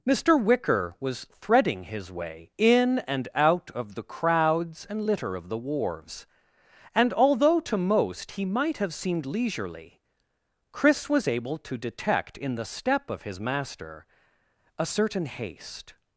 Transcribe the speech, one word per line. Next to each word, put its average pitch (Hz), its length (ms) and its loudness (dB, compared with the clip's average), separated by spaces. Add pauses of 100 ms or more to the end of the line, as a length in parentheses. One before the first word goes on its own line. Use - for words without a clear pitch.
Mister 277 320 4
Wicker 180 640 2
was 131 260 -6
threading 175 580 2
his 95 280 -8
way 85 460 -8
in 247 420 4
and 131 360 -4
out 160 360 4
of 107 220 -6
the 110 100 -6
crowds 165 840 0
and 214 140 -4
litter 165 340 -2
of 87 140 -8
the 113 80 -2
wharves, 113 680 -6 (680)
and 233 180 4
although 285 480 4
to 269 160 -2
most 180 560 0
he 196 140 -4
might 254 320 -2
have 185 160 -2
seemed 170 320 -2
leisurely, 104 760 -6 (720)
Chris - 380 4
was 294 180 2
able 123 300 -2
to - 180 -8
detect 120 640 -2
in 131 160 -4
the 113 100 -4
step - 460 -4
of 104 120 -6
his 95 160 -8
master 107 680 -6 (720)
a 165 80 0
certain 202 420 -2
haste. - 680 -12 (220)